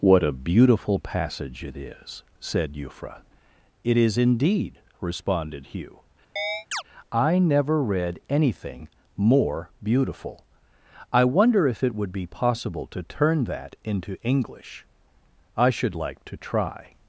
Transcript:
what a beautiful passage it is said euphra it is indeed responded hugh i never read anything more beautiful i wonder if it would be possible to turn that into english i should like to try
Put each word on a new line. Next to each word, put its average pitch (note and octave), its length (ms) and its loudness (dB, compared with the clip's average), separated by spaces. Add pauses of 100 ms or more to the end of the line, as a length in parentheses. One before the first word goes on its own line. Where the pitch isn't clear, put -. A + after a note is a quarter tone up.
what F#2 220 8
a D2+ 80 0
beautiful G2 640 4
passage D#2 640 -6
it C2+ 140 -10
is - 460 -14 (160)
said D#2+ 340 -4
euphra C2 480 -12 (640)
it A#2 140 2
is A2+ 200 4
indeed B2 640 2 (200)
responded E2 760 -4
hugh D2 220 -12 (1120)
i C#3+ 280 2
never D3+ 440 2
read F2+ 460 -2
anything G#2+ 600 -2 (260)
more G2 540 2 (120)
beautiful G2+ 600 -2 (680)
i B2+ 100 6
wonder F#3 420 4
if B2 160 0
it B2+ 120 0
would G#2 180 -4
be F#2 140 -4
possible G2 600 -4
to - 140 -8
turn D#3 420 0
that C#2 400 -8
into G2+ 360 -4
english - 640 -4 (720)
i B2 140 4
should A#2 240 -4
like D#2 320 -8
to G2 100 -12
try - 600 -4 (120)